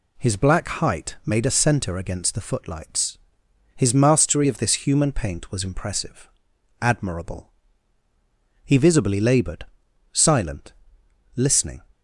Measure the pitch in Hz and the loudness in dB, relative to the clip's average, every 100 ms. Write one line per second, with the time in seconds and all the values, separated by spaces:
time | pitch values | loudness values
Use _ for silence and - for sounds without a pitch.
0 | _ - 123 101 139 165 - - 151 87 | _ -4 -2 2 2 2 -2 -4 -2 -2
1 | - - - 110 131 - 156 143 98 90 | -8 -10 -2 0 0 2 2 2 -2 -6
2 | 92 90 - - - 131 - 80 - - | -6 -4 -4 -6 -8 -8 -8 -12 -8 -6
3 | - - _ _ _ _ _ - 127 139 | -6 -8 _ _ _ _ _ 0 2 4
4 | 143 156 - 147 143 - 107 - - 139 | 6 4 2 2 0 0 -2 -2 0 2
5 | 143 - 101 85 - 101 95 90 104 95 | 2 -2 -4 -8 -8 -8 -6 -6 -6 -6
6 | - - - _ _ _ _ _ 117 120 | -8 -16 -20 _ _ _ _ _ -2 0
7 | 98 85 - - - _ _ _ _ _ | -4 -6 -8 -12 -16 _ _ _ _ _
8 | _ _ _ _ _ _ - 139 160 156 | _ _ _ _ _ _ 0 4 6 4
9 | 101 101 113 131 78 80 - _ _ _ | 0 0 2 2 0 -10 -16 _ _ _
10 | _ - - 143 82 71 - _ - _ | _ 0 2 2 0 -10 -16 _ -20 _
11 | _ _ _ - 135 - - 64 _ _ | _ _ _ -2 0 0 -2 -12 _ _